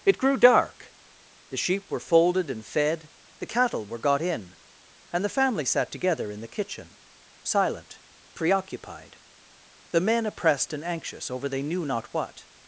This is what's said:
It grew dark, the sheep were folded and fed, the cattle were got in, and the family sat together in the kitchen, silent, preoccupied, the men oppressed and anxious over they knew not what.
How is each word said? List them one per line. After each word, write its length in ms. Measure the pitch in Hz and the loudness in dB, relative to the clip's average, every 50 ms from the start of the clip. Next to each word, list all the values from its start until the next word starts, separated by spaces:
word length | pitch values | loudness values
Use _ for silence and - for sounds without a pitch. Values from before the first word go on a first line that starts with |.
| - | 4
It 140 | 196 196 | 2 2
grew 180 | - 262 269 277 | 4 2 2 4
dark, 580 | 214 233 254 240 165 95 - - - - - - - - - - - - - - - - - | 8 8 8 8 6 2 2 -8 -18 -20 -20 -20 -20 -20 -20 -20 -20 -20 -20 -20 -20 -14 -8
the 80 | 135 | -6
sheep 340 | 123 - - 185 196 - - | -4 -2 0 -2 -2 -2 -6
were 80 | 147 123 | -6 -6
folded 500 | - - 170 165 170 180 175 185 180 147 | -2 4 6 6 6 6 2 0 -2 -2
and 160 | 123 110 110 | -6 -8 -8
fed, 440 | - - 151 147 151 165 165 156 - - - - - - | -4 -2 0 0 0 0 -4 -8 -20 -20 -20 -20 -20 -14
the 80 | - 185 | -12 -12
cattle 400 | - - 233 254 240 - 117 107 | -4 0 0 2 2 0 -4 -6
were 140 | 101 113 117 | -6 -8 -2
got 220 | - 143 139 139 | 2 2 2 2
in, 340 | 160 180 165 120 95 87 - - - - - - - - - - - - - | 0 -2 -2 -4 -6 -12 -18 -20 -20 -20 -20 -20 -20 -20 -20 -20 -14 -6 -4
and 100 | 175 196 | -2 -2
the 140 | 202 - | 0 0
family 280 | 269 269 262 233 180 139 | 0 0 2 0 -2 -2
sat 260 | - - 147 127 - | 0 0 0 -2 -2
together 400 | - 131 151 180 165 123 113 104 | -4 -2 0 0 0 0 -2 -6
in 100 | 104 104 | -4 -8
the 60 | 113 | -10
kitchen, 500 | - - - 202 - - - 90 85 - - - - - - - - - - - | -8 -6 -6 -6 -6 -6 -12 -12 -16 -20 -20 -20 -20 -20 -20 -20 -20 -20 -12 -8
silent, 580 | - - 202 190 160 110 85 82 - - - - - - - - - - | -2 0 0 0 0 -2 -6 -10 -16 -20 -20 -20 -20 -20 -20 -20 -20 -8
preoccupied, 840 | - 165 165 190 196 185 - 135 113 - - 85 78 82 82 - - - - - - - - - - - - - - - - | -2 2 2 2 2 0 -6 -10 -10 -10 -12 -14 -14 -16 -20 -20 -20 -20 -20 -20 -20 -20 -20 -20 -20 -20 -20 -20 -20 -14 -2
the 80 | - 170 | -2 0
men 260 | 180 208 226 233 220 | 2 2 0 0 0
oppressed 480 | 214 208 - - 165 143 135 - - 160 | -4 -6 2 2 2 2 2 -2 -6 -6
and 120 | 143 156 | -8 -6
anxious 440 | 175 170 160 - - - 80 - - | -6 -6 -6 -6 -10 -12 -10 -8 -8
over 200 | 127 127 127 139 | -6 -4 -4 -4
they 140 | 135 135 139 | -2 -2 -2
knew 220 | 147 170 185 165 | -2 -2 -2 -2
not 280 | 143 131 117 107 - - | -2 -2 -4 -4 -4 -4
what. 340 | 165 127 76 - - - - - - - | -4 -4 -4 -10 -20 -20 -20 -20 -20 -20